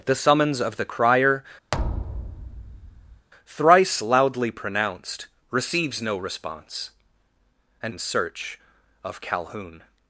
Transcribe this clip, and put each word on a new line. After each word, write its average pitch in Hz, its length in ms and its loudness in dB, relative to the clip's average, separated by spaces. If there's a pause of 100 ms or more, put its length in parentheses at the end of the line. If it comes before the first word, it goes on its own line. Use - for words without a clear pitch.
The 131 100 4
summons 147 440 4
of 113 180 -4
the 107 80 -4
crier, 131 580 2 (2000)
thrice 180 520 6
loudly 123 520 2
pronounced, 101 720 -4 (240)
receives 135 500 -2
no 110 160 -2
response; - 760 -10 (880)
and 110 140 -6
in 90 100 -10
search - 580 -4 (460)
of 95 180 -10
Calhoun. 87 600 -8 (280)